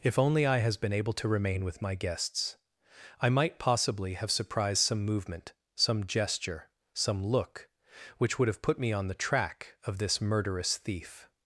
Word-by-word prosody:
If 125 -4 +1
only 145 +3 +5
I 130 -2 +4
has 115 -3 +1
been 105 0 -2
able 105 +2 0
to 110 - -3
remain 100 -3 0
with 90 +3 -7
my 95 -2 -3
guests, 85 -3 -2 0.6
I 120 - +4
might 140 +6 +2
possibly 100 -6 +1
have 110 +1 -3
surprised 100 -3 +2
some 110 -4 +3
movement, 100 -5 -5 0.2
some 110 -4 +3
gesture, 95 - -2 0.2
some 100 -3 0
look, 125 +6 -2 0.5
which 120 +1 0
would 130 - +4
have 105 -1 -2
put 155 -1 0
me 120 -3 0
on 100 -2 -2
the 95 - -4
track - - -2
of 95 - -5
this 105 -2 +1
murderous 105 -4 0
thief 95 -7 -9
105 Hz, 180 wpm, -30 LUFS, 95-120 Hz, 0.6 s, only